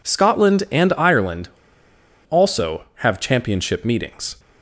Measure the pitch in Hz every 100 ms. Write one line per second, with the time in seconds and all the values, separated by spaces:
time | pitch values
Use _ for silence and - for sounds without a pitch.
0 | - - 202 - 208 196 196 143 180 -
1 | 170 143 92 85 87 _ _ _ _ _
2 | _ _ _ 165 196 - 82 80 - -
3 | 120 101 - 127 117 98 - 95 110 117
4 | - - - - _ _